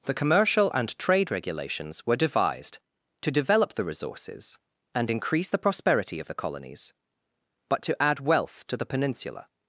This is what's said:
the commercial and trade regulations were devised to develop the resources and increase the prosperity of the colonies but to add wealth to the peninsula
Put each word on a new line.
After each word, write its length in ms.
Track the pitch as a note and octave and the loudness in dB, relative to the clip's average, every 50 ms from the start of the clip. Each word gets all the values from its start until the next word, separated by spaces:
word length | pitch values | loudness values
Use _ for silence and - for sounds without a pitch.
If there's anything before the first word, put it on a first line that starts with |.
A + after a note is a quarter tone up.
| _ | _
the 80 | - C3 | -4 -2
commercial 580 | - C#3+ D3 D#3+ F#3+ A3 - - G#3+ G3+ F#3 - | 0 2 4 4 4 4 4 4 4 2 4 2
and 240 | C3 A#2+ G#2+ - | 0 -2 -2 -4
trade 320 | - - - F#3 G3 G3 - | -4 2 4 4 4 4 0
regulations 760 | G#2 F#2 - F2+ D#2+ D2+ C#2+ C#2+ - - D2+ D#2 D#2 - - | -2 -4 -2 -4 -4 -4 -4 -6 -6 -6 -6 -8 -10 -6 0
were 100 | A#2 A#2+ | 0 2
devised 640 | B2+ D#3+ D3+ - A#2 F#2+ D#2+ C2 B1+ - - - - _ _ _ _ _ _ _ _ | 2 2 2 4 2 2 2 0 -4 -10 -14 -14 -14 _ _ _ _ _ _ _ _
to 100 | - D#3 | -4 0
develop 420 | C3+ D3 C#3 C3+ G3+ A3 G#3+ - - | 0 0 2 4 4 4 2 2 0
the 100 | - G2 | -4 -4
resources 760 | E2 D#2 - E2+ A#1+ - - - - - - - - - _ _ _ _ _ _ _ _ | -4 -4 -6 -6 -8 -8 -8 -10 -10 -10 -10 -10 -10 -12 _ _ _ _ _ _ _ _
and 160 | B2 A#2+ A2+ | -2 0 0
increase 420 | A2+ A2+ - - D#3+ D#3+ F#3 - | -2 -2 0 0 0 0 0 0
the 100 | - - | -2 0
prosperity 600 | - G3+ F#3+ - _ F#3 D3+ A2+ F#2 - - D#2 | 0 0 0 2 _ 2 2 2 0 -2 -6 -8
of 100 | D2+ | -8
the 80 | - D#2+ | -6 -8
colonies 580 | - - D#2+ D2 C#2+ C#2 C2 C2+ - - - _ _ _ _ _ _ _ _ _ _ _ _ _ _ _ _ | -6 -4 -6 -6 -6 -10 -12 -10 -10 -10 -10 _ _ _ _ _ _ _ _ _ _ _ _ _ _ _ _
but 120 | C#3 - | -2 0
to 180 | - - - - | 0 -2 0 2
add 160 | C#3+ D3 D3 - | 2 2 2 0
wealth 460 | C3+ C#3+ E3 C3 E2 - - - - | 2 2 4 4 2 -2 -10 -18 -6
to 100 | - B2+ | -6 -4
the 80 | A2 - | -4 -4
peninsula 600 | _ - C3+ C#3 C#3 A#2+ - - - - - - _ _ _ _ | _ 0 0 0 0 -2 -4 -6 -8 -8 -10 -16 _ _ _ _